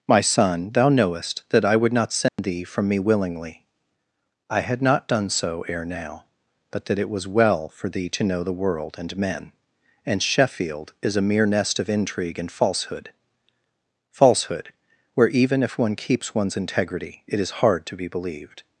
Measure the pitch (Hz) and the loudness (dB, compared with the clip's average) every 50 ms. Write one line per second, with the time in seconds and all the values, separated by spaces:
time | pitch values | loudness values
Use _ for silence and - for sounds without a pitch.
0 | _ - 120 101 104 - - - 110 92 87 85 87 104 120 127 123 143 143 131 | _ 6 4 4 4 4 2 4 4 4 2 -2 -4 0 2 4 4 6 6 4
1 | 107 92 85 85 - - - - _ _ - 113 104 101 107 113 117 117 120 120 | 4 2 0 -4 -8 -10 -10 -12 _ _ 2 4 4 4 4 4 2 2 2 2
2 | 110 - - - - - _ - 98 101 87 87 90 - - - 101 98 101 98 | 0 0 -4 -2 -2 -2 _ -2 -4 -4 -4 -4 -8 -6 -2 -2 0 2 0 2
3 | 95 107 110 104 95 90 87 82 82 82 82 - _ _ _ _ _ _ _ _ | 2 2 2 2 2 -2 -4 -8 -10 -12 -14 -18 _ _ _ _ _ _ _ _
4 | _ _ _ _ _ _ _ _ _ _ 110 101 90 98 123 123 135 131 139 - | _ _ _ _ _ _ _ _ _ _ -4 -2 0 -2 -2 0 2 2 2 2
5 | _ - 123 110 101 95 - - - 87 82 85 90 - 85 85 85 87 90 85 | _ -2 -2 0 0 -2 -4 -4 -4 -4 -6 -6 -6 -6 -6 -6 -6 -6 -8 -8
6 | 82 76 76 - _ _ _ _ _ _ _ _ _ _ - 101 _ - 104 98 | -8 -10 -12 -14 _ _ _ _ _ _ _ _ _ _ -10 -10 _ -4 -2 -2
7 | 101 101 107 98 92 95 92 113 113 110 98 80 78 76 _ - - 98 87 95 | -2 -4 -4 -6 -6 0 2 4 4 4 4 2 -2 -10 _ -8 -8 -6 -4 -4
8 | 90 87 - - 113 95 92 87 87 95 90 87 95 95 87 78 76 80 - - | -6 -6 -2 0 0 0 0 0 -2 -4 -4 -2 -2 -2 -2 -2 -6 -8 -8 -10
9 | 87 82 90 95 98 95 - - - - _ _ _ _ _ _ _ _ _ _ | -10 -8 -4 -2 -2 -2 -2 -6 -10 -14 _ _ _ _ _ _ _ _ _ _
10 | _ 139 107 98 - - - - 135 123 - - 95 80 76 76 78 - _ _ | _ -4 -2 -2 0 0 4 4 2 2 2 -6 -6 -6 -6 -10 -12 -14 _ _
11 | - 117 98 104 98 101 104 107 110 104 104 104 98 - - - 98 - 104 104 | -4 -2 0 0 2 2 2 2 2 2 2 0 0 0 -2 -4 -2 0 0 0
12 | 101 - - - 90 85 80 - 85 87 - - 127 101 90 - - - 90 73 | 0 -2 -4 -6 -6 -4 -6 -8 -8 -8 -2 0 0 0 0 -4 -6 -6 -10 -12
13 | - - _ _ _ _ _ _ _ _ _ _ _ _ _ _ _ _ _ _ | -12 -16 _ _ _ _ _ _ _ _ _ _ _ _ _ _ _ _ _ _
14 | _ _ _ - 139 127 110 - - - 90 76 - - _ _ _ _ _ _ | _ _ _ 6 6 6 6 4 -2 -4 -8 -10 -10 -14 _ _ _ _ _ _
15 | _ _ _ - 120 95 - 127 127 131 135 135 127 113 - - 123 107 107 - | _ _ _ 4 4 4 6 2 2 4 2 0 0 -2 0 -2 0 0 -2 -4
16 | - - 131 117 - - - 110 101 95 - 107 95 87 - - 95 87 90 85 | 0 0 0 0 0 -4 -2 -2 -2 0 -2 -4 -6 -2 -2 -2 -2 -2 -6 -8
17 | 87 85 - - _ - - 104 95 - - - - 113 92 80 - - 104 92 | -8 -10 -14 -20 _ -6 -2 -2 -2 -2 -2 2 4 4 4 2 -2 -10 -10 -8
18 | 92 - - 90 90 90 80 73 73 - - - _ _ _ _ | -10 -6 -6 -6 -6 -6 -8 -8 -14 -16 -20 -20 _ _ _ _